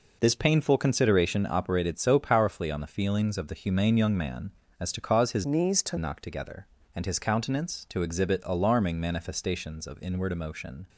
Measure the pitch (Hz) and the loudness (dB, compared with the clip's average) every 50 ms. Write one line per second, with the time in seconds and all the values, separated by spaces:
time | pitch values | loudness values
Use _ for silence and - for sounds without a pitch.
0 | _ _ _ _ - 117 - _ - 156 156 156 139 - 139 135 - 139 123 - | _ _ _ _ 2 2 2 _ 2 4 4 4 4 4 2 4 4 0 2 4
1 | 135 110 101 92 85 - - 104 101 - 78 92 90 - 92 90 85 85 80 - | 4 6 6 6 4 4 0 -2 -2 0 -2 -2 -2 0 0 0 0 0 -4 -2
2 | - 123 131 143 - - 120 113 110 98 - - 87 78 76 76 73 - - - | 2 4 4 4 4 4 4 4 4 2 0 -4 -4 -4 -2 -4 -6 -8 -4 -2
3 | 98 98 101 104 107 107 101 95 80 73 90 - - 101 92 92 101 110 113 113 | -2 0 0 0 0 0 -2 -4 -6 -6 -10 -6 -2 0 0 2 4 4 4 4
4 | 110 107 104 92 78 67 62 60 - 98 - - _ _ _ _ 92 - - - | 4 2 2 0 -2 -4 -6 -8 -10 -12 -14 -16 _ _ _ _ -8 -6 -6 -8
5 | - - 110 113 123 120 - 110 92 143 143 160 175 185 196 - - - - 170 | -2 2 2 4 4 2 0 -2 -2 0 0 0 0 2 0 -2 -2 -2 -6 -4
6 | 85 73 - - - 85 80 76 67 - - - - _ _ _ _ _ _ 87 | -4 -4 -6 -8 -12 -10 -8 -8 -8 -8 -12 -18 -18 _ _ _ _ _ _ -6
7 | 85 98 87 - - - 107 113 113 - 131 139 165 175 - - - _ - 98 | -4 -4 -4 -2 0 0 0 0 0 -2 -2 -4 -4 -6 -8 -14 -16 _ -2 -2
8 | 87 82 82 87 95 87 95 92 - - 92 87 92 107 120 123 101 87 82 82 | -2 -2 0 -2 0 0 0 -2 -2 -4 -2 0 2 2 2 2 2 0 0 -2
9 | 82 85 85 82 - - 78 - - 98 90 - - 78 78 80 - - 73 - | -2 -2 -2 -4 -6 -6 -8 -4 -4 -4 -4 -4 -6 -10 -10 -10 -10 -12 -12 -10
10 | - 92 92 92 92 95 90 85 80 78 78 - - - 65 73 92 _ _ | -6 -4 -2 -2 -2 -2 -4 -4 -6 -6 -8 -10 -12 -12 -12 -14 -16 _ _